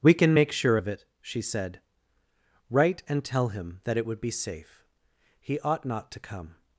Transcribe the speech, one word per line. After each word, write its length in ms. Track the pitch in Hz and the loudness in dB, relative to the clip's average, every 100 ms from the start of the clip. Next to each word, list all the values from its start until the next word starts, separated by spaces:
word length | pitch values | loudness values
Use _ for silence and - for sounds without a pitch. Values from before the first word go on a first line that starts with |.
"We 120 | 151 | 6
can 220 | 170 160 | 6 6
make 180 | 156 147 | 6 4
sure 260 | - 131 | 2 2
of 120 | 110 92 | 2 0
it," 180 | 101 _ _ | -10 _ _
she 200 | - 120 | -10 -8
said. 400 | - 110 92 90 _ _ _ _ _ _ _ _ _ | -6 -6 -6 -10 _ _ _ _ _ _ _ _ _
"Write 340 | 123 165 185 - | 2 2 0 -4
and 160 | 143 | -6
tell 240 | - 131 120 | -2 -2 -2
him 320 | 98 87 90 | -4 -10 -8
that 120 | - 113 | -4 -2
it 100 | |
would 160 | 113 110 | -2 -6
be 100 | 120 | -6
safe; 540 | - - 78 - - _ _ _ _ _ _ | -6 -8 -10 -16 -20 _ _ _ _ _ _
he 200 | - 147 | -8 -4
ought 240 | 147 156 | -2 -4
not 260 | 131 110 - | -4 -8 -8
to 60 | - | -18
come." 380 | - 101 80 82 _ | -12 -12 -12 -18 _